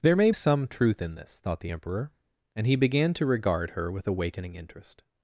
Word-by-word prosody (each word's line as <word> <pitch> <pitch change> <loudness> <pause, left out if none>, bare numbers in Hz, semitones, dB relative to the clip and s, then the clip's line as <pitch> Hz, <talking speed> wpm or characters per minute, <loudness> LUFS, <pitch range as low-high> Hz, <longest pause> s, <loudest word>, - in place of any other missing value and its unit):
"There 165 +2 +7
may 210 +3 +7
some 145 -10 +2
truth 115 -6 +1
in 80 -1 -7
this," 80 - -18
thought - - -5
the 85 - -8
Emperor, 90 - -6 0.4
and 110 +1 -3
he 135 +1 +5
began 140 +6 +3
to 155 - -1
regard 100 -10 0
her 85 +1 -4
with 95 +2 -8
awakening 90 -1 -4
interest. 85 -2 -18
105 Hz, 205 wpm, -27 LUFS, 85-140 Hz, 0.4 s, There